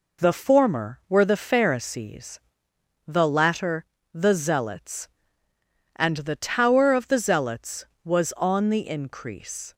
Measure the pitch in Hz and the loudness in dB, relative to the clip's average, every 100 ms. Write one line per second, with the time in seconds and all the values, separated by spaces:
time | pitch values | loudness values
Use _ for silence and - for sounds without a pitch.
0 | _ _ 175 170 - 269 262 131 107 127 | _ _ 0 0 4 6 6 0 -6 -12
1 | _ 190 196 208 - 247 208 127 - 127 | _ 2 4 0 2 2 2 0 -6 -10
2 | 107 - - - _ _ _ _ _ _ | -12 -14 -18 -20 _ _ _ _ _ _
3 | - 165 156 147 160 165 185 160 _ _ | -4 0 2 4 2 2 -6 -6 _ _
4 | _ 165 196 190 147 151 110 90 - - | _ 0 2 2 0 0 -2 -10 -12 -14
5 | - _ _ _ _ _ _ _ _ - | -14 _ _ _ _ _ _ _ _ -4
6 | 165 151 143 147 - - 240 254 277 254 | -2 -2 -6 -8 -4 0 4 4 4 2
7 | 233 262 208 165 127 117 - - - _ | 0 -2 2 0 0 -6 -10 -16 -16 _
8 | 165 175 165 - 180 196 214 214 - 151 | -2 0 0 -2 0 0 0 -2 -4 -8
9 | 135 - 123 92 - - - | -8 -10 -12 -12 -14 -14 -14